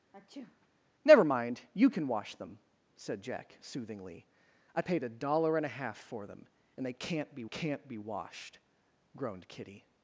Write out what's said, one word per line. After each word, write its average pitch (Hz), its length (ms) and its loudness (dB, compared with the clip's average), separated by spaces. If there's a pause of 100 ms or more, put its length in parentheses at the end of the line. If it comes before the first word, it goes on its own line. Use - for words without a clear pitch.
(1040)
"Never 262 200 12
mind, 120 380 0 (120)
you 233 160 6
can 156 180 -2
wash 110 260 -4
them," 95 240 -14 (380)
said 104 260 -8
Jack, - 380 -10
soothingly. 101 680 -12 (480)
"I 165 80 -2
paid 165 220 -2
a 117 40 -6
dollar 151 480 0
and 151 80 0
a 120 100 -8
half 123 220 -8
for 104 300 -12
them, 98 240 -18 (260)
and 131 100 -8
they 127 80 -6
can't 151 420 -6
be 123 100 -10
can't 143 440 -6
be 117 100 -10
washed," 104 640 -10 (560)
groaned 98 320 -8
Kitty. 101 380 -16 (180)